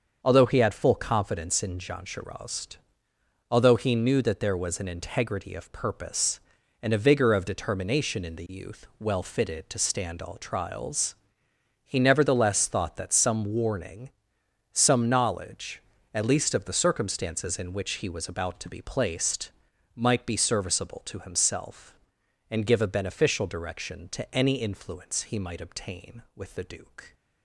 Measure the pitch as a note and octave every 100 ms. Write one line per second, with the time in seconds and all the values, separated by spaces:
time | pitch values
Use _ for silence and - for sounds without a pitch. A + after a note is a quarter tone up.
0 | _ _ C3 B2+ B2 C3+ A2 - C#3 A2+
1 | - A2 G2+ - E2+ - G2 F2 F2 F2+
2 | F#2 - - - - - - - _ _
3 | _ _ _ _ _ A#2+ B2 A#2+ C3+ A#2
4 | A#2 C3+ A#2+ G2 G#2 F#2 F2 - G2 F2
5 | - - A#2+ G2 - F2 - - A2 -
6 | - - - - _ _ _ _ A#2 A2
7 | B2 C#3+ B2 G2+ F#2+ F#2+ - F#2+ F#2+ D3
8 | - A2 F2 E2 F2 F#2+ F#2 - - _
9 | G#2+ F#2+ - - G#2 D#2+ - - - -
10 | F2 E2+ E2+ F2 - F#2+ E2+ G#1+ C#3 D3+
11 | - - _ _ _ _ _ _ _ C3+
12 | C3 C3+ D3 B2+ G#2+ G2+ - G2+ E2+ -
13 | F2+ - B2 A2 G2+ A2 A2+ G2+ F2 G2+
14 | C3 _ _ _ _ _ _ - - B2+
15 | A#2 B2+ A#2 F2 E2+ - - - _ _
16 | _ G#2+ A2 D3 - A2+ - - F3 E3
17 | G2+ - F2 - F2+ - F2+ G2 F#2+ -
18 | G2 E2 - F#2 F#2 - - F#2 - -
19 | G#2+ E2 - - - _ _ _ _ -
20 | A#2+ B2 - G#2 - G#2+ F#2 - - -
21 | - - F#2+ F2+ - F2+ - - - _
22 | _ _ _ _ _ A2 G#2+ A2 G#2+ G2+
23 | F#2+ - D3+ - G2 F2 E2 - - E2
24 | E2+ - - C3 C3+ C3+ A2 G2 - D#2+
25 | - - - A2 F2+ F2 E2+ - - F2
26 | - A#2 - - G2 - F#2+ - - -
27 | - _ _ _